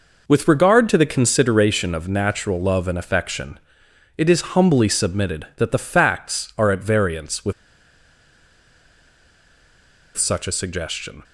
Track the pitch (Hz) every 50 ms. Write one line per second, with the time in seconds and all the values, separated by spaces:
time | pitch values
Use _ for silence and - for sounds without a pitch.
0 | _ _ _ _ _ - 147 139 - - 156 143 175 185 214 240 240 214 - 165
1 | 156 - - 139 123 - - - 127 120 113 107 104 107 104 - - 90 85 80
2 | 82 92 98 101 101 101 101 - - 101 92 87 90 95 92 92 87 90 87 87
3 | - - 98 90 - - - - 67 69 69 - _ _ _ _ _ _ _ _
4 | _ _ _ - 160 165 175 156 - - - 180 185 185 151 127 110 101 - -
5 | 110 90 87 101 101 87 82 76 - - _ - 117 110 - 120 - - - 180
6 | 160 120 92 - - - - - - - _ - 110 101 98 92 98 104 110 107
7 | 101 90 80 80 76 - - - _ 104 95 _ _ _ _ _ _ _ _ _
8 | _ _ _ _ _ _ _ _ _ _ _ _ _ _ _ _ _ _ _ _
9 | _ _ _ _ _ _ _ _ _ _ _ _ _ _ _ _ _ _ _ _
10 | _ _ _ - - - 101 87 - 95 - - - 92 82 90 82 76 - -
11 | - - - 78 - _